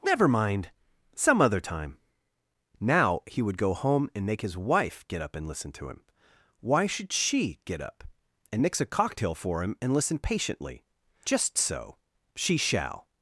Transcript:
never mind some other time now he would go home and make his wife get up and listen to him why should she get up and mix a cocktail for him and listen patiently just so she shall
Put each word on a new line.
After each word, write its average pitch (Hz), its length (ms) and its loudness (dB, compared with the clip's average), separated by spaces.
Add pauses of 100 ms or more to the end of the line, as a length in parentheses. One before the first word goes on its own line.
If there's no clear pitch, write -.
never 269 240 6
mind 104 420 2 (460)
some 254 260 4
other 104 180 6
time 78 380 -6 (800)
now 113 480 2
he - 140 -2
would 101 160 0
go 95 160 2
home 139 420 2
and 98 100 -2
make 107 160 -2
his 90 160 -6
wife 123 500 -2
get 85 140 -6
up 76 140 -8
and 78 120 -6
listen 76 260 -8
to 69 160 -12
him - 160 -14 (580)
why 151 260 0
should - 260 -6
she 175 520 0
get - 160 -6
up - 240 -12 (460)
and 110 120 0
mix 165 200 0
a 139 40 2
cocktail 117 500 -2
for 87 280 -2
him 98 180 -4
and 127 120 0
listen 147 260 0
patiently 143 640 -4 (420)
just - 320 0
so - 400 -4 (380)
she - 220 0
shall 69 500 -2 (140)